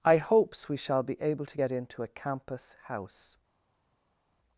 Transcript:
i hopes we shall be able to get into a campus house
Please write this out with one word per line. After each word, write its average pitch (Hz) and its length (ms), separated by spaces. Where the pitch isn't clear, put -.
i 165 140
hopes - 500
we 147 100
shall 131 260
be - 180
able 147 240
to 143 160
get 135 160
into 123 320
a 110 40
campus - 760
house - 540